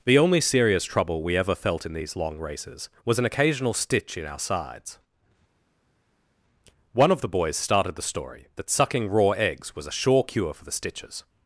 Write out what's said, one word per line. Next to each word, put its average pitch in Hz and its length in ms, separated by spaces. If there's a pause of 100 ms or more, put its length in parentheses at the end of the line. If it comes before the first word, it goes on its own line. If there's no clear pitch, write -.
The 127 140
only 170 240
serious 113 420
trouble 85 380
we 87 160
ever 92 160
felt 87 320
in 82 80
these 80 240
long 80 220
races - 500 (160)
was 117 140
an 120 80
occasional 131 480
stitch - 440
in 80 100
our 73 120
sides. 73 600 (1900)
One 139 180
of 180 100
the 113 80
boys 82 280
started 92 400
the - 60
story 64 440 (100)
that - 120
sucking 123 400
raw 101 220
eggs 98 440
was 73 120
a 73 60
sure 131 320
cure 87 280
for - 120
the - 80
stitches. - 520 (220)